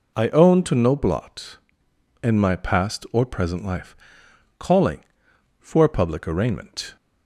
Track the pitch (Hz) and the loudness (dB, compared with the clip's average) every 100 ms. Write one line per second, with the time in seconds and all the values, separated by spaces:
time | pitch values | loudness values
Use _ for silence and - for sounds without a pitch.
0 | _ - 113 147 180 180 175 131 120 139 | _ -4 0 6 6 6 2 2 2 2
1 | 104 71 - - - - _ _ _ _ | -2 -2 -8 -20 -20 -20 _ _ _ _
2 | _ _ 120 110 98 90 - 95 98 - | _ _ 0 2 2 -2 -2 -2 -2 -8
3 | - 117 127 - 87 87 101 87 - - | -4 -2 -2 -4 -4 -4 -6 -8 -10 -20
4 | - - _ _ _ _ - 185 131 71 | -20 -20 _ _ _ _ 0 2 2 -4
5 | _ _ _ _ _ _ - 160 156 - | _ _ _ _ _ _ -4 2 2 2
6 | 87 78 - 82 120 76 - - - _ | -2 -4 -6 -2 -2 -4 -10 -14 -16 _
7 | _ _ | _ _